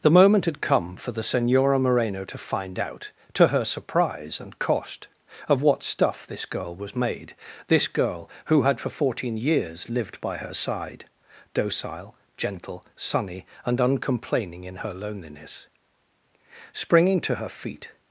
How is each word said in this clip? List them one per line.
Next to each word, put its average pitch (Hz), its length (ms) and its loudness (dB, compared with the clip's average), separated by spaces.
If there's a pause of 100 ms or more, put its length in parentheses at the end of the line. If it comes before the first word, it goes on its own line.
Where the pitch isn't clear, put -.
The 185 100 6
moment 190 340 8
had 156 160 -2
come 92 340 0
for - 160 -8
the 107 100 -6
Senora 131 560 2
Moreno 117 480 2
to - 140 -12
find 95 400 -4
out, 76 320 -6 (240)
to 160 140 8
her 127 140 2
surprise 95 760 -2
and 101 180 -12
cost, - 500 -2 (400)
of 135 140 4
what 143 220 4
stuff - 420 0
this - 220 -8
girl 87 280 -6
was 98 200 -10
made, 104 400 -4 (320)
this 160 200 4
girl, 104 400 -2 (180)
who 156 180 4
had 131 160 2
for 131 100 -4
fourteen 123 480 -2
years 110 520 -2
lived 117 300 -4
by 92 180 -4
her - 180 -8
side, 87 500 -6 (480)
docile, 101 640 -4 (200)
gentle, 95 480 -6 (120)
sunny, 95 500 -4 (180)
and 120 160 0
uncomplaining 123 840 0
in 92 140 -10
her 98 180 -6
loneliness. 87 720 -10 (1040)
Springing 180 500 4
to - 140 -2
her 107 140 -6
feet - 420 -12 (200)